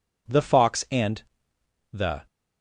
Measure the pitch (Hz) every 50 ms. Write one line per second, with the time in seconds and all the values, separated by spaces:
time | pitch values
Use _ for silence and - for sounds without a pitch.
0 | _ _ _ _ _ - 120 143 - - - 131 120 113 - - - _ 135 127
1 | 110 101 110 - _ _ _ _ _ _ _ _ _ _ _ _ _ _ - 98
2 | 98 85 76 71 - _ _ _ _ _ _ _